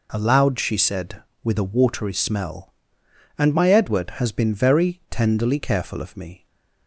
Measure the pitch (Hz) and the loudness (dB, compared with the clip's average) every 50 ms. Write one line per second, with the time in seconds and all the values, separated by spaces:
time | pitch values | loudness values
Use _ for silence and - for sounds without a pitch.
0 | _ _ - 101 104 113 127 139 139 143 127 - - - 110 101 - - 101 95 | _ _ -6 -2 0 2 4 4 4 2 0 -2 -4 -2 2 2 2 2 2 -2
1 | 87 90 - - _ _ _ _ _ 117 107 107 98 95 101 123 127 113 - - | -6 -8 -12 -16 _ _ _ _ _ -2 0 0 -2 -2 2 2 2 2 2 -4
2 | 113 101 95 - - - 107 101 95 82 - 82 - _ _ _ _ _ _ _ | -6 -4 -2 0 0 0 -2 -4 -4 -6 -8 -12 -14 _ _ _ _ _ _ _
3 | _ _ _ _ _ _ _ - 147 151 147 175 175 185 196 220 196 131 107 92 | _ _ _ _ _ _ _ 0 0 2 2 2 4 4 4 4 4 2 -2 -2
4 | 90 - - - 123 117 - - 117 110 107 98 127 131 143 160 180 180 175 _ | -2 -4 -4 -4 -4 -2 0 0 -2 -2 0 2 2 2 4 2 0 -2 -4 _
5 | _ _ - - 117 110 110 107 120 120 139 147 - - 113 92 - - - 82 | _ _ -2 0 2 2 2 0 0 -2 -2 -2 -2 -2 -2 -2 -2 -6 -8 -10
6 | 73 - - 98 85 82 92 _ _ _ _ _ _ _ _ _ _ | -10 -10 -10 -14 -14 -14 -16 _ _ _ _ _ _ _ _ _ _